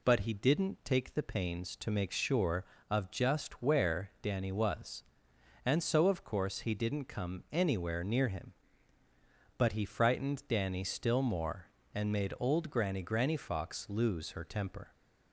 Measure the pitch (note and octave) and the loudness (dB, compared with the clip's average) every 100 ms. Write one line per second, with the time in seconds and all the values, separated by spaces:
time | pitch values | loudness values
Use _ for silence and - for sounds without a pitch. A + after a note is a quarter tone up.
0 | - A#2+ G#2 G2+ B2+ D3+ F#3+ G3 - B2+ | 4 4 2 2 4 4 0 -4 0 0
1 | B2+ - - G#2 F2+ E2+ F2+ - - G#2 | 2 -6 -2 -2 -2 -2 -6 -6 -2 0
2 | G2 - - C3 F2+ F2 - - _ G#2+ | 0 -4 0 2 2 0 -4 -20 _ -2
3 | F#2 - B2 D3+ - - B2 D3+ F2+ E2 | -2 0 0 0 -4 -4 2 4 4 0
4 | G2 _ G#2 G2 F#2+ G2 G#2+ A2 - - | -4 _ -4 -2 -2 0 0 -2 -8 -14
5 | _ _ _ _ - - B2 D#3+ - D#3 | _ _ _ _ -20 -6 0 0 2 4
6 | F3+ F#3 - G2+ F#2+ - A#2 G#2 A2+ D3 | 4 2 -2 0 0 -2 -4 0 0 -2
7 | C3 - F2+ F#2 - D#3+ F3+ G#2 E2+ E2+ | -6 -6 -4 -6 -4 0 2 2 0 -2
8 | F#2 A#2+ B2+ G2 - - _ _ _ _ | 0 0 0 -2 -8 -20 _ _ _ _
9 | _ _ _ _ _ _ A#2 G#2+ G2+ - | _ _ _ _ _ _ 0 2 -4 4
10 | A#2 C3 C#3 C#3+ - A2 F#2+ F#2 F#2+ - | 4 4 -2 -4 0 0 2 -2 -4 -2
11 | A#2 B2 C3 F2+ D#2+ E2 - _ _ G#2 | 0 2 2 0 -2 -4 -12 _ _ -2
12 | G#2 G#2 G2 - B2 D#3+ D#3+ B2 G2+ F#2+ | 0 0 -2 0 0 0 0 0 0 -2
13 | E2+ A2 C3+ D#3+ - E2 D#2+ - - G#2 | -2 0 0 -2 -2 -4 -4 -8 -4 0
14 | A#2 F2 D#2 E2 E2 G#2+ G2 - - _ | 2 0 -6 -10 -6 -4 -6 -8 -16 _
15 | _ _ _ | _ _ _